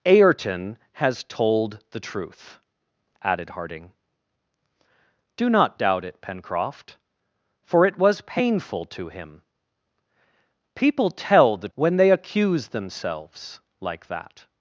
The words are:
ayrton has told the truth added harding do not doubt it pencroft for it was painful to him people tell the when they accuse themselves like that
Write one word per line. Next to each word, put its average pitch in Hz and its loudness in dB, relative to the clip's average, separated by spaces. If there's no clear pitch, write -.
ayrton 117 4
has 131 -2
told 110 -2
the - -10
truth - -12
added 87 -4
harding 85 -12
do 247 -2
not 202 2
doubt 95 0
it - -14
pencroft 92 -8
for 175 4
it 196 -2
was 196 2
painful 214 -4
to 87 -12
him 80 -16
people 269 0
tell 135 4
the 92 -10
when 170 0
they 190 4
accuse 185 0
themselves 90 -10
like 87 -10
that - -12